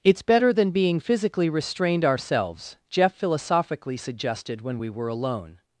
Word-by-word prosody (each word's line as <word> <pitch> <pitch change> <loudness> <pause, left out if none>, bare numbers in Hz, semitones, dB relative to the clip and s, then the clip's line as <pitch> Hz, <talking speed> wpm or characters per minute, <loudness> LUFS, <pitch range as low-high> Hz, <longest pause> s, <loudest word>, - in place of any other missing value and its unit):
"It's 195 -1 +5
better 235 +2 +6
than 215 -5 +3
being 180 -3 +2
physically 205 -3 0
restrained 170 +2 0
ourselves," 105 - -1
Jeff 185 0 +3
philosophically 160 -6 -1
suggested 115 -2 -6
when 125 -1 -6
we 115 -1 -6
were 115 +2 -6
alone. 115 -8 -5
160 Hz, 145 wpm, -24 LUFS, 120-185 Hz, -, better